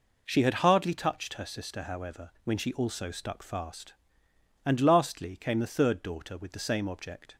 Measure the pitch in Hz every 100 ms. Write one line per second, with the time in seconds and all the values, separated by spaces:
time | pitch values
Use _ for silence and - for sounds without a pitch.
0 | _ _ - - 127 - 175 190 180 165
1 | 160 - - - 92 - - - 95 90
2 | 90 82 87 _ - 107 123 131 120 -
3 | 90 85 - 90 - 95 82 - - _
4 | _ _ _ _ _ _ 139 127 143 170
5 | 143 - 90 95 - 113 117 - 135 101
6 | 98 80 - 90 92 98 - 110 101 95
7 | - - -